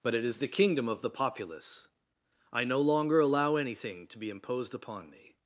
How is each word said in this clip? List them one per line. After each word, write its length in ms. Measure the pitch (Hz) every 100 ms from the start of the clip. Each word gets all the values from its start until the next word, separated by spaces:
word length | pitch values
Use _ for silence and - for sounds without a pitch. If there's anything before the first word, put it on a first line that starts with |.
But 120 | 123
it 100 | 113
is 140 | 120 117
the 80 | 135
kingdom 420 | - 202 151 117
of 120 | 110
the 80 | 123
populace 760 | - 135 - 90 78 - - - _ _ _ _ _ _
I 100 | 120
no 180 | 123 131
longer 380 | 147 151 151 156
allow 360 | 143 143 147
anything 520 | 151 135 110 113 90 87
to 100 | 113
be 120 | 110
imposed 440 | 101 - 127 120
upon 360 | 123 - 104 78
me. 260 | 69 - _